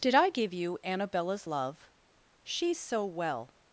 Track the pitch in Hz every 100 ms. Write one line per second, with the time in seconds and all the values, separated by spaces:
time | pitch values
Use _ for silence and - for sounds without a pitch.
0 | 254 262 370 294 214 180 175 175 185 185
1 | 196 180 175 202 165 147 131 156 - _
2 | _ _ _ _ - - 349 339 - 226
3 | 202 165 165 127 120 _ _